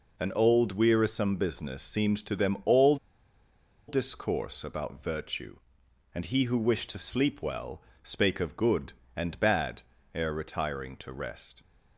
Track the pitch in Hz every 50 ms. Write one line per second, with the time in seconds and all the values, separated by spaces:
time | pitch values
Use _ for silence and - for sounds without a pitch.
0 | _ _ _ _ 90 95 - 104 113 117 120 117 120 101 92 98 113 117 113 110
1 | 110 104 - - 104 98 98 87 98 87 76 - 76 69 65 69 - - - 110
2 | 107 104 104 104 - - 104 90 101 95 98 - - - 123 131 135 143 147 139
3 | _ _ _ _ _ _ _ _ _ _ _ _ _ _ _ _ _ - - 135
4 | 120 - - - - - 87 67 53 52 - - - 73 - 76 73 55 - -
5 | - 85 78 78 73 - - - 60 52 50 - _ _ _ _ _ _ _ _
6 | _ _ _ 87 90 - 131 135 131 117 123 120 110 120 117 - - - - 98
7 | - - - 123 139 143 - - 80 73 65 57 60 62 67 - _ - - _
8 | _ - - - 104 98 92 - 90 78 - - 104 120 107 80 69 - - _
9 | _ _ _ 82 85 85 82 - 107 107 104 82 76 65 60 - - _ _ _
10 | _ _ - 85 82 80 76 78 78 - - 85 78 76 71 67 67 65 67 -
11 | - - 65 69 69 60 53 - - - - - _ _ _ _ _ _ _